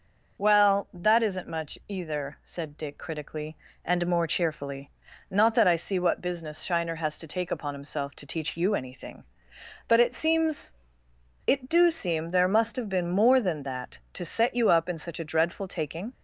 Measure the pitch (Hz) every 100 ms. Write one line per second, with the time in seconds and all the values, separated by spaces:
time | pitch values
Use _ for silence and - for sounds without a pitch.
0 | _ _ _ - 208 208 202 196 - 180
1 | 196 226 220 185 - 160 156 - - 190
2 | 160 151 139 139 - - 156 147 147 143
3 | - 151 147 156 151 - - _ - 175
4 | 170 170 165 - 165 - 143 139 139 _
5 | - - _ 190 220 226 190 170 - 185
6 | 175 - 180 175 160 151 - 170 170 160
7 | 160 - 156 185 175 165 147 143 143 151
8 | 143 - 139 165 151 170 185 180 131 127
9 | 120 - - _ _ - - - - 226
10 | 240 254 320 320 320 302 - - _ _
11 | _ _ _ _ - 277 254 339 349 -
12 | 180 160 165 180 185 208 220 - 214 185
13 | 175 185 233 262 202 151 135 127 127 -
14 | _ - 170 - 233 240 226 165 175 165
15 | - 156 156 160 170 - 190 - 151 165
16 | 214 -